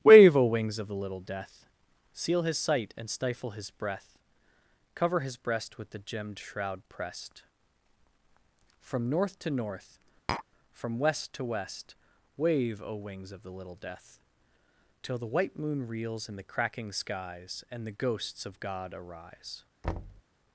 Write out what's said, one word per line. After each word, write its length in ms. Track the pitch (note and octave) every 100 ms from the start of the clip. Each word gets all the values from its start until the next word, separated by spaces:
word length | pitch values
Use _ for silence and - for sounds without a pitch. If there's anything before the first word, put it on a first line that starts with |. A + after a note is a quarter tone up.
Wave, 320 | A3 A3 F#3+
O 100 | C#3+
wings 340 | A#2+ A2+ A2 G#2+
of 80 | G2+
the 80 |
Little 240 | G2+ G2 F#2+
Death! 480 | F#2 F#2+ F#2+ - - _ _ _ _
Seal 300 | - - F3
his 160 | E3 D3+
sight 340 | - C#3+ G#2 -
and 100 | A2+
stifle 440 | - B2+ A#2+ A#2+
his 180 | G#2 G#2
breath, 480 | _ G#2 G2 - _ _ _ _ _ _ _ _
Cover 240 | - F3 F3
his 180 | C3+ B2+
breast 400 | - A2+ - -
with 140 | A2
the 80 | G#2+
gemmed 400 | G2+ A2 G#2 G2
shroud 420 | - G#2 G2 F#2+ -
pressed; 540 | - F2+ - - - - _ _ _ _ _ _ _ _ _ _ _ _ _
From 300 | - B2+ A#2+
north 260 | D#3 G3 -
to 120 | E3
north, 480 | C3+ G#2+ F#2+ - - _ _ - A#2 - _ _
from 260 | - A#2+ A#2
west 320 | D3 D3 -
to 100 | -
west, 500 | B2 A2 F#2+ - - - _ _ _
Wave, 480 | - D#3+ D3+ A#2+ G#2
O 120 | F2
wings 360 | G#2+ G2+ F#2+ F#2+
of 120 | F#2+
the 80 | F#2+
Little 260 | F#2 F#2 F2+
Death! 420 | F2+ F2+ - - _ _ _ _ _ _ _ _
Till 140 | - B2
the 80 |
white 320 | A2+ C#3 G3 -
moon 300 | D3+ C#3+ A#2
reels 400 | A2+ A2+ A2+ -
in 80 |
the 80 | G2+
cracking 480 | - - A#2 - G#2+
skies, 720 | F#2+ - G2 F2+ F2 F#2 - -
And 160 | A#2+ A2
the 40 |
ghosts 540 | G2+ C3 G#2+ - -
of 140 | G#2 -
God 340 | G2+ F#2+ F#2
arise. 680 | F2+ F2+ E2 E2+ - - - _ _ - - - - _ _ _